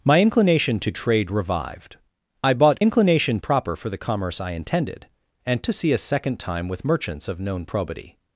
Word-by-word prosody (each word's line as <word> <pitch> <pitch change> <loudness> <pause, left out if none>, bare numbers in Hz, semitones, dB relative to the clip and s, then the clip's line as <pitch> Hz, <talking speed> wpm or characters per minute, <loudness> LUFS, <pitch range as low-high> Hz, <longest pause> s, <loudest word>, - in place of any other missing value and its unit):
My 145 +4 +6
inclination 175 - +4
to - - -1
trade 110 -5 0
revived. 90 -7 -5 0.5
I 135 -1 +4
bought 150 +6 +5
inclination 175 - +3
proper 80 - -1
for - - -9
the - - -8
commerce 90 -5 -3
I 90 -2 -6
intended, 80 -2 -4 0.4
and 125 -1 -1
to 230 - 0
sea 165 -6 +2
a - - +2
second 140 -3 +1
time 85 0 -6
with 90 +4 -8
merchants 115 - -2
of 95 -2 -6
known 95 -3 -6
probity. - - -7
115 Hz, 180 wpm, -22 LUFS, 90-150 Hz, 0.5 s, My